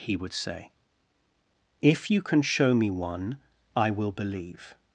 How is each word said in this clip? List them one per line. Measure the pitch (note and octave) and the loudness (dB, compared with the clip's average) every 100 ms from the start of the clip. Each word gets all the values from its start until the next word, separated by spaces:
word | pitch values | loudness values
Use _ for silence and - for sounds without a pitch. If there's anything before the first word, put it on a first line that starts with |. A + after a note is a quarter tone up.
he | - | -4
would | F#2+ F#2 | -4 -4
say. | - - E2+ E2 _ _ _ _ _ _ _ _ _ _ _ | -8 -8 -8 -14 _ _ _ _ _ _ _ _ _ _ _
"If | D3 D#3+ - | 4 4 2
you | G#3 | 0
can | - D3+ | 4 2
show | C#3 - C3+ | 2 2 4
me | A#2+ G#2+ | 4 2
one, | F2+ F2 F2+ G2 C#3 _ _ _ | 0 -4 -6 -6 -8 _ _ _
I | - A2 | -2 0
will | G#2 G#2 | 0 -4
believe." | G2 G2+ G2 F2 E2+ - - _ | -4 -6 -6 -10 -16 -20 -20 _